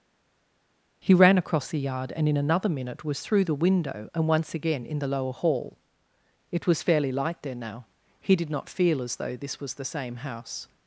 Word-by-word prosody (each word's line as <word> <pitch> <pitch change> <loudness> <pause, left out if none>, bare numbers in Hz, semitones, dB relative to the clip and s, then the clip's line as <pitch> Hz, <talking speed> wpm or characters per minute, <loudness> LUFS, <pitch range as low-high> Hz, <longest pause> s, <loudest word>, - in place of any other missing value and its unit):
He 190 - +7
ran 185 +1 +9
across 155 -5 0
the 155 - -3
yard 130 -1 -4
and 155 -1 +1
in 150 - +2
another 165 +8 +2
minute 130 -6 -5
was 145 -2 -3
through 205 -3 +2
the 160 -5 -1
window 155 - 0
and 160 -1 +1
once 160 +1 +1
again 155 -5 -2
in 150 +2 -4
the 140 - -2
lower 130 -1 -2
hall. 150 -2 -1 0.8
It 175 - -2
was 170 -4 +3
fairly 150 -6 +2
light 140 +6 -3
there 130 -4 -6
now; 115 0 -10 0.3
he 190 - +4
did 170 -2 -4
not 145 -2 -5
feel 170 -7 +2
as 120 -1 -4
though - - -5
this 140 +2 -7
was 140 -5 -5
the 135 - -9
same 130 -3 -5
house. 120 -3 -8
145 Hz, 205 wpm, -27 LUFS, 130-165 Hz, 0.8 s, ran